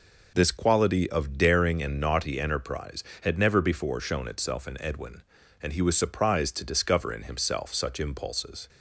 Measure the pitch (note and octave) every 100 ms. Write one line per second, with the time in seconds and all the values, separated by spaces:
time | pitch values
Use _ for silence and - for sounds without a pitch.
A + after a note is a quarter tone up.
0 | - - - F#2+ F2+ - A2+ A2 G#2 F#2
1 | F2 E2 C#2+ C2+ E2+ F2 F2 E2 C#2+ C#2+
2 | D2+ D#2+ D#2 C2+ D2+ D2 - B1 - -
3 | - - - E2 G#2 G2+ F2 E2 D2 B1
4 | - C#2+ A#1+ G1+ - B1 - C2 D#2 -
5 | - A#1+ _ _ _ _ D#2 D#2 F2 E2+
6 | E2+ - G#2+ F2+ C#2+ - - - - F2
7 | - A1 A1 - - - - - B1+ -
8 | D2+ - - - - - - -